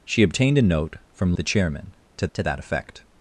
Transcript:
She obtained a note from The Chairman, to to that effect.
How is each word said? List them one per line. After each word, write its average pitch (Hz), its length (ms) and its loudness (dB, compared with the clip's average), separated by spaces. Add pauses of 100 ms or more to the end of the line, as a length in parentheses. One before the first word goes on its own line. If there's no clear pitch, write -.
She - 180 2
obtained 131 340 2
a 139 40 6
note 85 360 2 (160)
from 90 220 0
The 87 80 -4
Chairman, 82 520 -2 (220)
to 98 160 -4
to 104 100 -6
that 73 180 -4
effect. - 440 -8 (160)